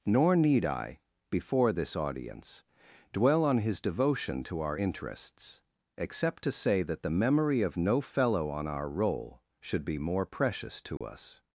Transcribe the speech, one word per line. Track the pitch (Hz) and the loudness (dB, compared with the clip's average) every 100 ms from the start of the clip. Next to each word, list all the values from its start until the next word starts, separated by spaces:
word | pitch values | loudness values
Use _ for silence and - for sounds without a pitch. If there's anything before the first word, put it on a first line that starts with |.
Nor | - 117 165 | 4 4 6
need | 180 156 131 | 6 6 4
I, | 82 64 55 - _ _ _ | 2 -2 -6 -12 _ _ _
before | 92 - 131 120 | -4 0 2 4
this | 85 73 | 2 -2
audience, | 87 71 65 60 55 - - _ _ - - _ | -2 -2 -4 -10 -12 -16 -18 _ _ -20 -20 _
dwell | 98 123 160 | 2 4 4
on | 151 123 | 4 2
his | 107 98 | 0 -2
devotion | 104 87 139 135 - 65 | -2 0 0 0 -2 -4
to | 65 82 | -4 -4
our | 78 | -2
interests, | 76 101 80 62 50 - _ - - _ _ _ - | 0 -2 -2 -10 -10 -16 _ -20 -20 _ _ _ -8
except | 87 - 165 - | -8 -2 -2 -2
to | 147 | -6
say | - 123 98 | -2 2 2
that | 82 80 | 2 -2
the | 78 | 0
memory | 85 120 147 151 135 | 2 4 2 2 2
of | 92 87 | 0 0
no | 90 127 | 2 0
Fellow | 135 - 123 95 76 | 0 0 2 2 0
on | 73 76 | -2 -4
our | 73 73 | -4 -4
roll | 76 107 65 60 - _ _ | 0 0 0 -6 -14 _ _
should | - 90 | -4 -4
be | 76 76 | -2 -4
more | 80 92 | -2 -2
precious | 95 - 131 - - - | -2 -2 -2 -2 -10 -12
to | - - | -10 -8
us. | 53 - - - _ | -8 -12 -16 -20 _